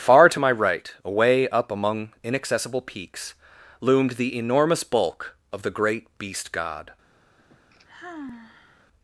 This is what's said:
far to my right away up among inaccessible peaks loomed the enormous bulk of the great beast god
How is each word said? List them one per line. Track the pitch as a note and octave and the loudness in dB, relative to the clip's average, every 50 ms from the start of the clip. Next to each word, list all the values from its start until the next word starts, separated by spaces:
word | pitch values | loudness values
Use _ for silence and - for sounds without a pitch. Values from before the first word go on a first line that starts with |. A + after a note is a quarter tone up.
| - | 6
far | - B2 C#3+ E3 E3+ | 8 8 8 8 8
to | - | 6
my | D3 C#3 C3 | 2 0 0
right | B2 A2 G#2+ F#2+ F2 - _ - - - _ | 0 2 0 0 0 -2 _ -16 -20 -14 _
away | F#2 G2 G#2 A2+ B2 B2+ C3 C3 - | -4 2 4 4 4 4 2 0 0
up | A2 A#2 A#2+ - | 0 -2 -2 -2
among | G#2+ G2+ G2+ G#2 A2 A2 G#2+ G#2+ _ _ - | -4 -2 -2 -2 -2 -2 -8 -12 _ _ -8
inaccessible | A2+ B2+ C3+ - - B2 A2 - - B2 B2+ | -6 -6 -6 -4 -4 -4 -4 -4 -6 -8 -8
peaks | - - - G2 F2 - - - - - - _ _ - - - - - - _ | -8 -8 -16 -16 -16 -16 -16 -16 -16 -16 -18 _ _ -20 -20 -20 -20 -20 -18 _
loomed | A#2 A#2+ C3 C3+ C3+ B2+ | 2 2 4 4 4 0
the | B2+ A#2 B2 B2+ A#2 | -2 -2 -4 -4 -4
enormous | B2 A2+ A#2 B2 C#3+ D3+ D#3+ E3+ - | -6 -4 0 2 2 2 2 0 -2
bulk | - _ - A2+ F#2 D#2+ - _ - - _ _ _ _ | -2 _ 0 0 0 0 -4 _ -16 -16 _ _ _ _
of | - G2 | -14 -8
the | - G#2 | -8 -8
great | F2+ - G#2+ G#2+ A2 A2+ - _ _ | -4 -2 -2 -2 -2 -4 -10 _ _
beast | _ G#2 G2 F#2 - - - | _ -12 -10 -10 -12 -12 -8
god | - F2+ E2 E2 D#2 D#2 D#2 - - _ _ _ _ _ _ _ _ _ _ _ _ _ _ _ _ _ _ _ - - E4 F4+ E4+ D#4 C#4 C4 A#3+ A#3 A3+ A3 A3+ - _ _ _ _ _ _ _ _ | -8 -8 -8 -8 -10 -12 -14 -18 -20 _ _ _ _ _ _ _ _ _ _ _ _ _ _ _ _ _ _ _ -20 -20 -18 -16 -14 -14 -14 -14 -16 -18 -20 -20 -20 -20 _ _ _ _ _ _ _ _